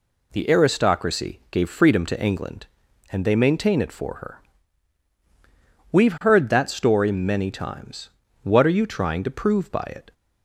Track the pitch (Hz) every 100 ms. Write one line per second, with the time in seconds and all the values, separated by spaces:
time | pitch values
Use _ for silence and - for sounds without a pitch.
0 | _ _ _ 104 - 170 143 - 107 87
1 | 87 - 50 - _ 92 87 - 160 104
2 | 85 - 104 98 - - - _ _ _
3 | _ 98 95 107 127 160 214 175 80 -
4 | - - - - _ _ _ _ _ _
5 | _ _ _ _ _ _ _ _ _ 170
6 | 233 175 220 208 120 120 139 - 127 107
7 | 104 95 92 101 95 - - - - -
8 | - _ _ _ 98 110 147 185 220 -
9 | 87 80 - - 208 208 - - - -
10 | - _ _ _